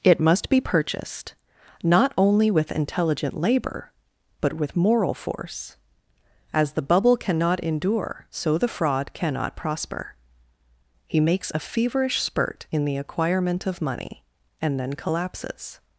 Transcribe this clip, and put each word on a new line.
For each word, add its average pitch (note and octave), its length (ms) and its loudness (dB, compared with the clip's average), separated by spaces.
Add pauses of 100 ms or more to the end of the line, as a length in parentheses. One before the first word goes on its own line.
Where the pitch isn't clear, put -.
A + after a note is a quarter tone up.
It F3+ 160 8
must D#3+ 300 4
be C4 100 4
purchased, - 760 -4 (480)
not F3+ 340 4
only G3+ 320 4
with E3 220 2
intelligent D#3 680 -2
labor, - 540 -2 (480)
but D3 140 0
with D#3 240 -2
moral G3+ 360 2
force. - 640 -8 (760)
as D#3 220 2
the C#3+ 160 -4
bubble G3+ 260 6
cannot F3 440 0
endure, F3 720 -2
so D#3 260 0
the - 100 2
fraud C#3 460 -2
cannot C3 420 -2
prosper. - 600 -6 (920)
He D#3 160 0
makes E3 320 0
a E3 60 -2
feverish C4 640 -2
spurt - 480 -4
in D3+ 140 0
the C#3+ 120 -2
acquirement F3+ 680 -2
of F#3 160 -4
money, - 420 -6 (380)
and C#3+ 180 0
then C3 140 -4
collapses. - 840 -6 (200)